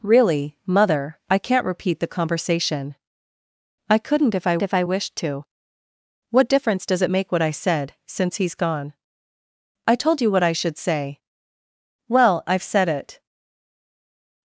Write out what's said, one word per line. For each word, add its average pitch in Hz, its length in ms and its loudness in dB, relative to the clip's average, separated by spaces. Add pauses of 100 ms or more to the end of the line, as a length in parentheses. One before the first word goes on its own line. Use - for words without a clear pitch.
"Really, 190 640 2
mother, 180 540 0 (100)
I 196 80 2
can't 247 280 0
repeat 170 340 -4
the 160 80 -2
conversation. 165 880 -4 (920)
I 220 120 4
couldn't 285 340 0
if 185 140 -2
I 170 140 0
if 190 140 -2
I 180 100 2
wished 185 340 -4
to. 143 280 -6 (840)
What 254 180 4
difference 226 360 0
does 185 180 0
it 175 80 0
make 185 220 -2
what 170 120 0
I 156 80 0
said, 151 420 -4 (140)
since - 300 -4
he's 180 180 -2
gone? 147 400 -4 (920)
I 233 100 4
told 302 260 0
you 220 80 2
what 190 120 2
I 170 100 2
should 160 260 -4
say. 143 420 -4 (880)
Well 226 380 4
I've 185 160 0
said 190 260 0
it." - 320 -6 (1300)